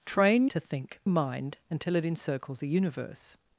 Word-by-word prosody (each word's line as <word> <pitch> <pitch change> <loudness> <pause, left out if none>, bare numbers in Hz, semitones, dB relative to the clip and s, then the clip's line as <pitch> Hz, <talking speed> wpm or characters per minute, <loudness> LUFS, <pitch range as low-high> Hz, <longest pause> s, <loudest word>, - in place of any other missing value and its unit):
Train 210 +6 +6
to 165 - -2
think 145 -4 -8
mind 145 -5 0
until 175 +2 -1
it 165 -1 +2
encircles 140 -5 -4
the 145 - -5
universe. 175 -1 -2
160 Hz, 150 wpm, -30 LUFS, 140-180 Hz, -, Train